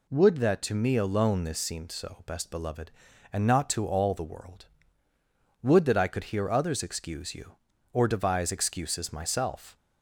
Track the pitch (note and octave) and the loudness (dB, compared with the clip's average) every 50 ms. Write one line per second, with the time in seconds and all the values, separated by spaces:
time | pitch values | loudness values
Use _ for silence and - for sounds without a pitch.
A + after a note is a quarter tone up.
0 | _ _ C3+ C#3 F3+ G#3+ F3 C#3 A#2+ G#2+ G2 - - - G#2 G#2 A2+ C3 C3 A#2 | _ _ 4 6 6 6 6 6 0 0 0 0 -4 -4 -2 0 2 2 2 2
1 | G2+ F#2+ G2 G#2+ A2 A2 G2+ F2+ E2+ D#2+ D#2+ - - - E2+ D#2+ D#2+ E2+ - - | 2 2 2 4 4 4 2 2 -2 -4 -4 -6 -6 -6 -6 -8 -10 -10 -10 -10
2 | - - - - - - E2 E2 - _ - E2+ E2 D#2+ C#2+ D#2+ D#2+ - - _ | -10 -12 -14 -14 -12 -10 -8 -8 -8 _ -8 -6 -6 -6 -8 -8 -12 -14 -16 _
3 | - - - - - - - G#2 G#2 A2+ B2 C3+ D3 - - A#2 G#2+ E2+ F#2 F#2+ | -20 -20 -20 -20 -16 -6 -2 0 2 4 4 4 2 0 -4 -4 -2 0 2 2
4 | G2 G2+ F#2+ F2+ E2 D#2+ F2+ - F#2 F#2 F2+ - - _ _ _ _ _ _ _ | 2 2 0 -2 -6 -10 -10 -14 -16 -18 -20 -20 -20 _ _ _ _ _ _ _
5 | _ _ _ _ _ _ _ _ _ _ _ _ - B2 D#3 F#3+ D#3+ C3+ A2 G2+ | _ _ _ _ _ _ _ _ _ _ _ _ 2 6 6 6 6 6 4 4
6 | F#2+ F#2 - G#2+ - - - G#2 G2+ G2 A2 C3 D3+ F3+ C#3 - - E2+ - - | 2 2 -2 -6 -8 -4 -4 -4 -2 0 0 0 0 0 -4 -4 -6 -8 -10 -10
7 | - E2 D#2+ D2+ D#2 - - - - - - _ _ _ _ _ _ _ - B2 | -8 -8 -10 -10 -10 -12 -12 -14 -16 -18 -20 _ _ _ _ _ _ _ 0 0
8 | A#2+ A2+ A2+ G2 G2+ F#2+ F#2 F2+ F2 E2+ F#2+ F#2 - - - F#2 E2 - - - | 2 2 2 0 0 0 0 0 0 -2 -4 -4 -4 -6 -4 -6 -6 -6 -6 -6
9 | E2+ - - D2 - - - A#2+ B2+ A2 - - - - - _ _ _ _ _ | -6 -10 -10 -8 -6 -4 -4 -2 -4 -4 -6 -10 -18 -20 -20 _ _ _ _ _